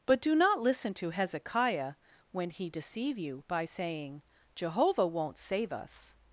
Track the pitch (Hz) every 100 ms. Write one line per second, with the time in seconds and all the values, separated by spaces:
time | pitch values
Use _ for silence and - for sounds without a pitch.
0 | - 254 311 311 381 415 233 254 214 190
1 | 170 170 185 156 - 233 247 170 135 143
2 | _ _ _ 185 175 165 175 156 - 220
3 | 269 240 151 131 - 170 165 - 175 156
4 | 143 143 _ _ _ - 170 175 339 370
5 | 180 165 156 - - 196 226 120 104 -
6 | - - _